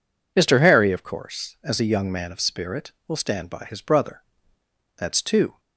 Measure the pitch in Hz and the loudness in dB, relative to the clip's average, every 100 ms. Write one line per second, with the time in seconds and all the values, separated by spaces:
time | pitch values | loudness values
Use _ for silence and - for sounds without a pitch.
0 | _ _ _ - - 131 170 139 104 90 | _ _ _ 0 4 6 6 6 4 0
1 | - - - - - _ - 113 113 104 | -6 -12 -12 -14 -14 _ -8 -4 0 0
2 | 98 90 87 85 - - 90 127 - _ | -2 -6 -8 -6 -6 -6 -8 -8 -10 _
3 | - 160 - 101 82 - - 101 - 151 | -10 -8 -4 -6 -6 -14 -12 -16 0 0
4 | 120 - _ _ _ _ _ _ _ _ | 0 -12 _ _ _ _ _ _ _ _
5 | 87 - - 220 143 _ _ | -4 -4 0 2 2 _ _